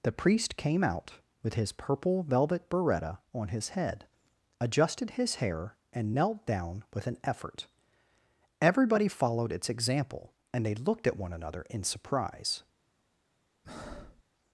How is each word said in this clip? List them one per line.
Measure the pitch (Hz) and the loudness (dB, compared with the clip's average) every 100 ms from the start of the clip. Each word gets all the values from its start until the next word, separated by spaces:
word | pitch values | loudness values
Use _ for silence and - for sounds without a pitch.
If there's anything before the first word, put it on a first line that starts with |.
The | - | -2
priest | - - 220 - - | 2 4 4 0 -2
came | 147 165 | 0 2
out | 143 85 - - _ _ | 0 -2 -8 -20 _ _
with | 117 | -2
his | 113 104 | 0 -2
purple | - - 139 180 185 | -4 -2 0 2 0
velvet | 156 127 147 170 - | 2 4 4 0 0
biretta | 175 165 87 78 92 _ | 0 4 2 0 -8 _
on | 127 101 | -6 -4
his | 110 - | -4 -4
head, | 190 147 - - _ _ _ _ _ | -2 -2 -4 -12 _ _ _ _ _
adjusted | 120 127 151 - 233 | 2 4 4 2 -4
his | - 247 | -2 -2
hair, | - 110 80 95 _ _ | 0 0 0 -6 _ _
and | 127 107 | -4 0
knelt | 123 190 214 | 2 2 0
down | - 101 85 95 - | -2 -2 -2 -8 -8
with | 107 - | -6 -4
an | - | -4
effort. | - - - - - _ _ _ _ _ _ _ _ _ | -4 -4 -8 -12 -16 _ _ _ _ _ _ _ _ _
Everybody | 156 190 247 214 208 | 4 6 4 4 2
followed | - 123 117 117 | 2 2 2 0
its | 90 - | -2 -4
example | 113 120 139 139 - - _ _ | -2 0 0 -2 -8 -14 _ _
and | 123 | -2
they | 110 | 0
looked | 107 143 220 - | 0 -2 0 0
at | - | 0
one | 90 | -6
another | 85 78 90 - | -6 -8 -8 -8
in | 107 | -6
surprise. | 95 - - 139 98 - - - _ _ _ _ _ _ _ _ _ _ - - - - - - _ _ _ | -4 -6 -4 -2 -2 -6 -8 -8 _ _ _ _ _ _ _ _ _ _ -18 -14 -12 -12 -16 -20 _ _ _